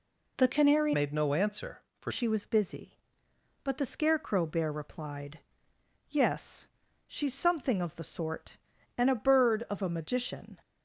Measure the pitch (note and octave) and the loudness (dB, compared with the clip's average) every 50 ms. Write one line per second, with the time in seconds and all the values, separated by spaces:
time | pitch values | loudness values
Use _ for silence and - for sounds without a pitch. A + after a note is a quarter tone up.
0 | _ _ _ _ _ _ _ - B3+ B3+ - D4+ D4 C#4+ D4 D4+ D4+ D4+ D4 D3 | _ _ _ _ _ _ _ 0 0 2 4 4 4 4 4 4 2 2 2 0
1 | D3 C#3+ C#3+ D3+ D3+ C#3+ C#3+ D#3+ G3+ G#3 G#3 - - - - - _ _ _ _ | 0 0 0 0 2 2 2 2 0 0 -2 -4 -6 -6 -10 -12 _ _ _ _
2 | - A#2+ - - A#3+ A3+ G#3+ G#3 - _ - G#3+ G3 - - - - - _ _ | -6 -6 -4 -2 0 0 0 -2 -2 _ 0 0 0 0 -6 -12 -12 -16 _ _
3 | _ _ _ _ _ _ _ _ _ _ _ _ _ - E4+ - C#4+ - - - | _ _ _ _ _ _ _ _ _ _ _ _ _ -6 -2 -2 -4 -4 -2 0
4 | D4 D#4 D#4+ D4+ D#4+ - A3 F#3 E3+ D#3 D3 E3 D#3+ D#3 D3 D3+ D3 - - - | 0 2 2 0 -2 -2 0 0 0 0 0 -2 0 0 -2 -4 -8 -8 -10 -10
5 | D#3 D3 C#3+ C#3+ C#3+ C#3+ D3 - _ _ _ _ _ _ _ _ _ _ _ _ | -8 -6 -6 -8 -8 -10 -12 -16 _ _ _ _ _ _ _ _ _ _ _ _
6 | _ _ - D4 B3+ F3 - - - - - - - _ _ _ _ _ _ _ | _ _ 2 2 2 2 2 -2 -6 -8 -8 -8 -10 _ _ _ _ _ _ _
7 | _ _ - - D4 C#4 - - - F4 F4 D4 - C#4 A3+ F#3 F3 E3 - - | _ _ -6 -4 -2 -2 -2 2 2 2 2 2 0 -2 0 0 -2 -4 -4 -8
8 | D#3+ - - - - D#3 D#3+ - _ - - _ _ _ _ _ _ _ _ - | -8 -8 -4 -4 -4 -4 -4 -6 _ -16 -18 _ _ _ _ _ _ _ _ 2
9 | B3 C4 C4 G#3+ - C4+ C4+ C4 B3 A#3 A3 G#3 A3+ - G3+ E3+ G3+ E3+ E3+ E3 | 2 2 2 2 4 4 6 6 6 4 2 0 -2 -6 -4 -2 -2 -2 -2 -4
10 | D#3 - A#3+ B3 - - - - - - - - _ _ _ _ | -2 -2 -2 -2 -2 -4 -8 -10 -12 -16 -18 -20 _ _ _ _